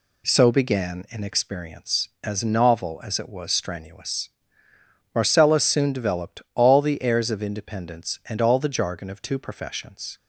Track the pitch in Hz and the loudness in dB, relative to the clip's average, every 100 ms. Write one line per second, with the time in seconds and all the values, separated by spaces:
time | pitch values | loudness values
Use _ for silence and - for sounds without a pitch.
0 | _ _ - - 123 131 127 101 90 90 | _ _ 0 4 6 4 0 -2 -2 -8
1 | - 110 98 - - 92 82 82 - - | -10 -8 -4 -4 -4 -8 -10 -14 -6 -4
2 | - _ - 98 110 110 123 113 87 80 | -4 _ -6 -4 0 4 4 4 -2 -8
3 | 110 - - 98 85 - - 85 80 82 | -8 -8 -8 -10 -4 -4 -2 -10 -12 -14
4 | - - - _ _ _ _ _ _ _ | -8 -8 -8 _ _ _ _ _ _ _
5 | _ 117 107 - 151 156 - 151 143 131 | _ 0 2 6 6 4 2 0 0 0
6 | 117 87 85 - _ - 123 139 147 147 | -2 -2 -6 -14 _ 4 6 6 4 -2
7 | 127 117 113 104 104 104 - 101 85 82 | 0 0 0 -4 -4 -6 -8 -10 -8 -10
8 | - - - 110 117 127 147 - 90 90 | -10 -10 -8 0 4 4 2 -2 -2 -4
9 | 95 95 - 135 - - 82 - - 101 | -10 -10 -6 -6 -6 -10 -10 -10 -12 -16
10 | - - | -16 -16